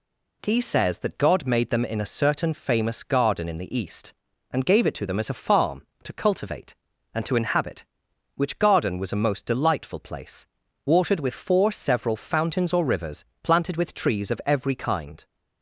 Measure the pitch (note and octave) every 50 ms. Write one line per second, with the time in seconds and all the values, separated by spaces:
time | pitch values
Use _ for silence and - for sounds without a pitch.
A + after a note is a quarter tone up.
0 | _ _ _ _ _ _ _ _ - - A3+ A#3+ A#3 - - C3 G2+ F2+ - -
1 | - G#2+ - - C#3+ D3+ F3+ F#3 C3 B2+ B2 A#2 A#2+ - - A#2 A#2+ - A2 G#2+
2 | G#2 - - - C#3+ D3 D3 - - E3 D#3 - - - B2 A#2 A2 A2+ A2+ -
3 | - _ C3+ B2+ A#2+ A2 G2 - E2+ E2+ E2 E2 F#2 - A2 B2+ F#2+ - - -
4 | - - _ _ _ _ _ _ _ _ - B2+ C3 - G3 A#3 A3 D#3+ - -
5 | G#2+ F2 F#2 G#2 A2 - B2+ - - - G#3 F3+ A#2 E2 C#2 C2+ _ _ _ _
6 | _ - - - - G#3+ G3 - - F2+ D#2 - - - - _ _ _ _ _
7 | _ _ _ A#2 A2+ - C3 A#2 A2+ A2 - E3 - - - - - _ _ _
8 | _ _ _ _ _ _ _ - C#3 - - _ G#3+ G#3 G3+ F3 A#2 G2 F2+ F2+
9 | F#2+ - - G#2 G#2+ A2 G2+ - - - A#2 B2 D3 D#3+ D#3+ A#2 - - - D#2
10 | _ - E2+ C#2+ C2+ - - - - _ _ _ _ _ _ _ _ C3+ D#3+ F3+
11 | F3 - G3+ E3 C#3+ B2+ - - - - F3+ F#3 G3 G#3+ G#3 - - - B2+ A#2
12 | - A#2+ A2 - - - - D#3 D#3+ E3+ D#3+ F3+ F3+ E3+ F3 F3 E3 C3+ G#2+ E2+
13 | E2+ D#2 D2+ - - _ _ _ - - E3 F3 E3 - E3 D#3+ F3 - - -
14 | - D3 A2+ G2+ G#2 - A#2+ - - - D3 C3 - C#3 C3+ - - A#2+ G#2 F2
15 | D2 C#2+ D#2 - - _ _ _ _ _ _ _